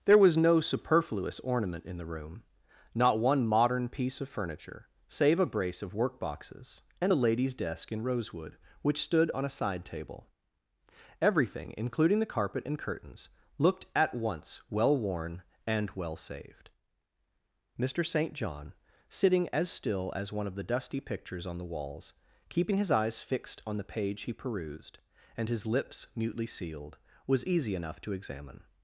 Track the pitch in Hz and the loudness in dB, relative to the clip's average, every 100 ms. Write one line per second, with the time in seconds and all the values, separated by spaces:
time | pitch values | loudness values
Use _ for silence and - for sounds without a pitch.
0 | - 208 190 160 165 165 - 131 - 165 | 8 10 10 8 6 6 4 -4 4 2
1 | - 101 85 - 127 123 98 85 - 87 | 4 -2 -2 -4 -2 0 0 -4 -8 -8
2 | 82 80 76 90 - _ _ - - 117 | -6 -8 -8 -12 -16 _ _ -20 -8 2
3 | 127 110 120 143 113 110 120 127 123 - | 4 4 4 4 4 4 4 2 -2 -2
4 | 127 - 135 - 87 76 - - - _ | -4 -2 -6 -4 -4 -6 -12 -16 -18 _
5 | _ - 147 165 160 107 92 - 95 98 | _ 2 4 4 2 2 -2 -4 -8 -2
6 | 127 - 85 71 - - - - _ _ | -2 -2 -6 -6 -12 -16 -16 -18 _ _
7 | 196 160 117 117 135 123 87 82 - 110 | 2 4 4 4 0 0 -4 -4 -6 -6
8 | 120 123 110 85 78 - - - 143 147 | -2 -2 -4 -8 -12 -14 -20 -4 -2 -2
9 | - 160 165 127 135 - 110 92 90 80 | 2 4 4 0 -4 -2 -2 -2 -6 -10
10 | 76 - - _ _ _ _ _ _ - | -8 -12 -16 _ _ _ _ _ _ -20
11 | - _ 180 180 117 - - - 120 - | -20 _ 2 2 0 -2 -10 -6 -4 2
12 | 160 214 214 - 101 135 - 147 - - | 4 4 2 0 -2 -2 -4 -4 -4 -8
13 | 71 58 - _ _ - 156 190 - 147 | -10 -16 -18 _ _ 2 2 2 -4 0
14 | 156 123 113 80 - - _ 107 120 143 | 0 0 -2 -4 -8 -14 _ 2 4 4
15 | 104 87 82 85 - _ - 110 104 98 | 0 -2 -4 -8 -14 _ -2 -2 -2 -4
16 | 85 80 - 71 - - - _ _ _ | -6 -6 -8 -10 -12 -20 -20 _ _ _
17 | _ _ _ _ _ _ _ - 127 - | _ _ _ _ _ _ _ -4 -2 -2
18 | - 156 165 - 101 73 78 - _ _ | 0 0 -2 -4 -6 -6 -12 -16 _ _
19 | _ - 190 180 175 147 180 - 123 98 | _ 2 4 4 2 0 -2 -2 -2 -2
20 | 92 - 101 104 101 95 90 123 - 135 | -2 -4 -4 -4 -4 -4 -2 -2 -2 -6
21 | - 104 - 90 92 87 87 80 71 76 | -6 -8 -6 -8 -6 -6 -6 -6 -6 -8
22 | - _ _ _ _ 175 175 196 196 123 | -14 _ _ _ _ -2 2 2 4 2
23 | 110 - - 131 - - - 104 - 110 | 2 -2 -2 -4 -4 -10 -4 -4 -4 -2
24 | 101 101 - 113 127 104 80 73 - - | -2 -2 -6 -6 -4 -4 -4 -10 -14 -20
25 | _ _ _ - 110 117 107 113 - - | _ _ _ -6 -2 0 2 0 0 -10
26 | - 117 113 117 113 - 85 76 76 - | -8 -2 -2 -2 -6 -4 -6 -6 -10 -14
27 | _ _ - 131 - 175 120 90 82 - | _ _ 0 0 2 0 2 -2 -2 -6
28 | - 95 - 69 71 50 - _ | -6 -6 -6 -10 -10 -16 -20 _